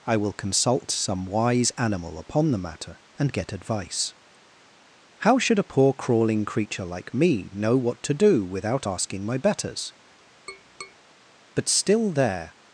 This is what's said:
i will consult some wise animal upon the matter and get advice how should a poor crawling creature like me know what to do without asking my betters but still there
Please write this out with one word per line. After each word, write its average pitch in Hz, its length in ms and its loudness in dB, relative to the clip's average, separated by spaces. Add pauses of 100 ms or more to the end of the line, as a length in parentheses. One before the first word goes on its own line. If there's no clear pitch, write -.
i 117 120 2
will 101 160 0
consult 120 560 0
some 95 360 -4
wise 117 520 2
animal 87 400 -4
upon 151 340 0
the 113 60 2
matter 85 420 -10 (200)
and 143 140 0
get 101 200 -4
advice 98 600 -6 (1040)
how 247 180 6
should 220 220 4
a 196 40 0
poor 135 300 4
crawling 110 520 2
creature 104 400 -4
like 87 280 -10
me 120 400 2
know 107 240 2
what 123 260 0
to 147 100 -2
do 147 320 4
without 104 440 -4
asking 98 400 -4
my 123 120 -2
betters - 560 -2 (1600)
but - 140 -2
still 208 440 2
there 98 440 -2 (180)